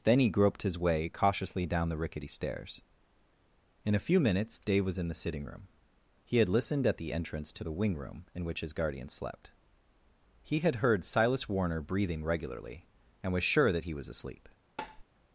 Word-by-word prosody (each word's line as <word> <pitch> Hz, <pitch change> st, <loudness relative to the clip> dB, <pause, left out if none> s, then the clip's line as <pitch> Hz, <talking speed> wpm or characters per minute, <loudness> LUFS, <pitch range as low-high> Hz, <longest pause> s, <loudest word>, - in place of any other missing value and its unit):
Then 115 Hz, +4 st, +6 dB
he 125 Hz, -4 st, +6 dB
groped 100 Hz, -1 st, +3 dB
his 90 Hz, -4 st, -1 dB
way 85 Hz, -2 st, +1 dB
cautiously 95 Hz, -1 st, +1 dB
down 85 Hz, 0 st, 0 dB
the 80 Hz, -, -3 dB
rickety 75 Hz, -2 st, -6 dB
stairs. -, -, -5 dB, 1.0 s
In 105 Hz, 0 st, +3 dB
a -, -, +3 dB
few 180 Hz, -, +4 dB
minutes 110 Hz, -, +2 dB
Dave 100 Hz, -1 st, +2 dB
was 95 Hz, -1 st, -2 dB
in 90 Hz, -2 st, -2 dB
the 85 Hz, -, -4 dB
sitting 80 Hz, -3 st, -3 dB
room. -, -, -15 dB, 0.6 s
He 120 Hz, -, 0 dB
had 110 Hz, -5 st, +6 dB
listened 125 Hz, +5 st, +3 dB
at -, -, +2 dB
the 80 Hz, -2 st, -6 dB
entrance 80 Hz, -1 st, -4 dB
to -, -, -8 dB
the 80 Hz, -, -5 dB
wing 100 Hz, +2 st, 0 dB
room 75 Hz, +4 st, -11 dB
in 90 Hz, -1 st, -6 dB
which 85 Hz, -, -4 dB
his 80 Hz, -2 st, -6 dB
guardian 75 Hz, -4 st, -4 dB
slept. -, -, -6 dB, 0.9 s
He 155 Hz, +1 st, -1 dB
had 170 Hz, -2 st, +2 dB
heard 110 Hz, -9 st, +3 dB
Silas 120 Hz, +2 st, +3 dB
Warner 90 Hz, -5 st, -1 dB
breathing 85 Hz, -1 st, -2 dB
regularly, 85 Hz, 0 st, -5 dB, 0.3 s
and 95 Hz, -1 st, -2 dB
was 90 Hz, -1 st, 0 dB
sure -, -, +6 dB
that 85 Hz, 0 st, -2 dB
he 80 Hz, -, -5 dB
was 70 Hz, -2 st, -8 dB
asleep. -, -, -4 dB
90 Hz, 190 wpm, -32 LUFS, 80-105 Hz, 1.0 s, Then